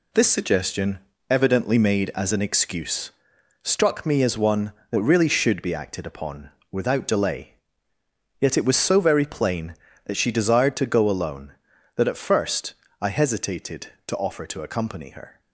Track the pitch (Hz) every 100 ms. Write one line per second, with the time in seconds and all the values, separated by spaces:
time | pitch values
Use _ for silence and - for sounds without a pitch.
0 | _ - 240 - - 95 92 - 98 98
1 | _ _ _ 131 131 123 - 117 107 101
2 | 95 - 95 101 101 - - 85 78 -
3 | - _ _ _ _ _ - - 208 -
4 | 156 143 127 110 107 104 104 _ _ 113
5 | 113 175 160 - 120 92 90 80 71 -
6 | - - 76 73 73 _ _ 95 104 135
7 | - 107 101 65 - _ _ _ _ _
8 | _ _ _ _ 135 156 117 - - 196
9 | 165 147 143 - 101 87 82 - _ _
10 | - 101 123 113 104 117 139 139 123 117
11 | 104 95 87 69 71 _ _ _ _ -
12 | 117 87 - 190 85 - - _ _ _
13 | 101 95 147 113 - 87 - 80 - _
14 | - - 95 - 78 - 78 120 113 87
15 | 69 - - _ _